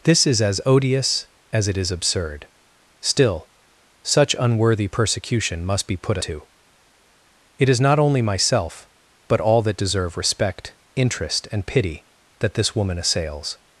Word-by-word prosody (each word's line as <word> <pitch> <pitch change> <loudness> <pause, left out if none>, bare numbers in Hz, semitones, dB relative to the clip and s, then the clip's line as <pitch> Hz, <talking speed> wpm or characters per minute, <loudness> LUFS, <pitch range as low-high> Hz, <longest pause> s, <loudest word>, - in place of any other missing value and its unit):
This 165 0 +6
is 130 -7 +3
as 100 -2 +1
odious 135 -1 +3 0.3
as 110 -2 +1
it 100 -1 -2
is 95 -1 -2
absurd. 85 -4 -2 0.5
Still, - - +1 0.5
such 145 -1 +4
unworthy 115 -3 +2
persecution 105 -3 -2
must 95 +2 -2
be 100 - -4
put 90 - -4
a - - -3
to. - - -7 1.1
It 135 - +4
is 130 -2 +4
not 140 +3 +4
only 140 -5 +3
myself, 100 -4 0 0.4
but - - +2
all 110 +2 +4
that 105 -3 -3
deserve 95 -3 -2
respect, - - -2 0.2
interest, 125 -3 -1
and 100 -4 -6
pity, - - -2 0.3
that - - -2
this - - 0
woman 95 -5 -2
assails. 80 -3 -2
110 Hz, 150 wpm, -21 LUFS, 95-130 Hz, 1.1 s, This